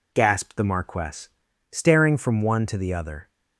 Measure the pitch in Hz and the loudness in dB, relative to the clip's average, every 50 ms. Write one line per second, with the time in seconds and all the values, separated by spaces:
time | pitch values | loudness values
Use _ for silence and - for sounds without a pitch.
0 | _ _ _ - 113 107 101 101 - _ - - 107 98 95 90 87 - - 92 | _ _ _ 2 2 4 2 0 -4 _ -4 -2 -2 0 0 -2 -4 -6 -8 -8
1 | 82 76 - - - _ _ _ _ _ _ _ _ _ - - - 170 160 156 | -8 -8 -10 -16 -20 _ _ _ _ _ _ _ _ _ -12 0 2 4 4 6
2 | 156 151 151 139 - 127 117 107 107 107 110 113 113 104 - 98 95 92 90 85 | 4 4 2 0 0 -2 0 0 0 0 0 0 -2 -2 -4 -4 -4 -4 -4 -4
3 | 82 78 76 73 - _ _ _ _ _ _ | -6 -8 -10 -14 -16 _ _ _ _ _ _